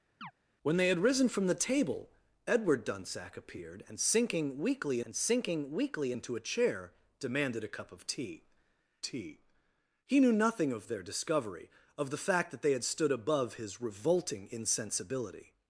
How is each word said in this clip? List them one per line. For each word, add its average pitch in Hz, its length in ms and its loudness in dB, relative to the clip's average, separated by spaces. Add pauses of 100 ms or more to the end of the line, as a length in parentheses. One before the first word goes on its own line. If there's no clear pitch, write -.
(600)
When 156 140 2
they 180 120 6
had 180 100 4
risen 254 320 4
from 196 160 0
the 175 80 4
table, 151 560 0 (360)
Edward 175 380 4
Dunsack 95 540 -6
appeared 90 500 -14
and 110 100 -14
sinking 160 600 0
weakly 147 460 0
and 117 100 -10
sinking 170 580 0
weakly 156 400 -2
into 120 240 -4
a 110 60 -4
chair 120 520 -2 (280)
demanded 127 420 -2
a 104 60 -8
cup - 240 -10
of - 140 -14
tea 107 360 -8 (580)
tea. 90 380 -10 (680)
He 277 140 4
knew 247 120 8
nothing 214 380 2
of 110 160 -6
their 104 160 -4
discovery, 101 680 -4 (280)
of 139 140 -4
the 143 60 -4
fact 175 340 2
that 127 120 -10
they 147 100 6
had 123 120 0
stood 151 260 2
above 127 440 0
his 107 260 -10
revolting 113 720 0
insensibility. 110 1000 -4 (160)